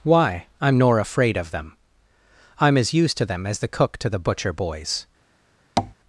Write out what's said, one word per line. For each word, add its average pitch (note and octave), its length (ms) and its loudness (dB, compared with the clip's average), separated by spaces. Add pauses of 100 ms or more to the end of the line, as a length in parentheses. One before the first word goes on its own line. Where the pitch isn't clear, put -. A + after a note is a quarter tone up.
"Why, D3+ 440 2 (140)
I'm C3+ 180 4
nor B2 220 4
afraid A2 360 0
of E2 140 -6
them D#2 260 -10 (840)
I'm C#3+ 180 4
as A#2+ 160 0
used D#3+ 240 2
to A#2+ 80 0
them F2+ 220 -6
as G#2 120 -6
the - 80 -4
cook - 300 -2
to - 140 -4
the G2+ 80 -4
butcher F#2 340 -4
boys." D#2 540 -8 (1000)